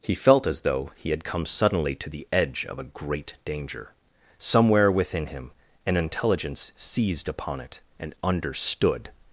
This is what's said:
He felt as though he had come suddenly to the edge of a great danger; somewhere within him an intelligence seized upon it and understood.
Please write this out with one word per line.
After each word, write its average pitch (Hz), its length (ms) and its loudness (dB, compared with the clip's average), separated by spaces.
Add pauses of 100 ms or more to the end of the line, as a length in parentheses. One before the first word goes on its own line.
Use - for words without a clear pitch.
He 95 120 0
felt 135 320 6
as 78 140 -2
though 69 340 -2
he - 140 -6
had 78 160 -2
come 85 200 -4
suddenly 85 520 2
to - 120 -10
the 76 220 -10
edge 80 340 0
of - 140 -10
a 67 60 -10
great 73 580 -8
danger; 73 500 -8 (440)
somewhere 107 540 4
within 87 360 0
him 65 240 -12 (340)
an 90 120 2
intelligence 82 800 -2
seized 98 500 -2
upon - 320 -6
it - 220 -14 (180)
and 78 240 -10
understood. 78 880 0 (220)